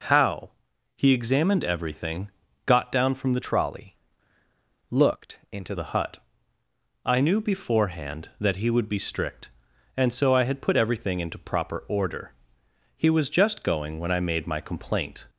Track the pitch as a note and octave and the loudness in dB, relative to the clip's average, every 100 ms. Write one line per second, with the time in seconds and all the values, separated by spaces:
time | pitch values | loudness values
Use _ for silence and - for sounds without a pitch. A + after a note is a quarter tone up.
0 | - D3 B2 D#2+ F#2 _ _ _ _ _ | 4 4 4 0 -10 _ _ _ _ _
1 | C3+ B2+ A#2 C3+ F3 G3 E2+ E2+ D#2+ D2 | 4 4 2 2 2 0 0 -2 -4 -4
2 | E2 E2 G2+ _ _ _ - B2 - B2+ | -6 -4 -8 _ _ _ 2 2 2 0
3 | C3 C3 C3 B2 - G2+ D2+ D2 F#2+ _ | 0 0 0 -2 0 -2 -2 -6 -18 _
4 | _ _ _ _ _ _ _ _ _ B2+ | _ _ _ _ _ _ _ _ _ 2
5 | C#3+ - - - _ G2+ F#2+ F#2 D#2+ G#2 | 2 2 -14 -20 _ -10 -6 -6 -2 -2
6 | - - _ _ _ _ _ _ _ _ | -2 -8 _ _ _ _ _ _ _ _
7 | - B2+ D3 G#3 G#3 F#3+ - A2+ G2+ E2 | -2 2 2 2 0 -4 0 2 2 -2
8 | C#2+ D2+ - _ G2+ F#2 A2+ A#2+ G#2+ G2+ | -8 -8 -12 _ -2 0 0 0 0 -4
9 | - - D#2 - - _ _ _ _ - | -4 -4 -4 -6 -20 _ _ _ _ -2
10 | B2+ - C#3 B2+ B2 C#3 - D3+ A2+ A#2 | -2 2 2 4 2 -2 0 2 2 0
11 | G2 F2+ E2+ - - F2 D#2+ E2 - G2+ | -2 -2 -4 -6 -4 -2 -2 -6 -4 -2
12 | F#2 D#2 - _ _ _ _ _ _ _ | -2 -4 -12 _ _ _ _ _ _ _
13 | D#3+ D#3+ C#3+ - G#3+ - - D#2 D2+ D#2+ | 2 2 0 2 2 2 -2 -2 -2 -4
14 | E2+ F2+ F2 E2 D#2+ D#2 - E2+ - G#2 | 0 0 0 -2 -2 -6 -4 -8 -2 -2
15 | D2 - - | -2 -10 -20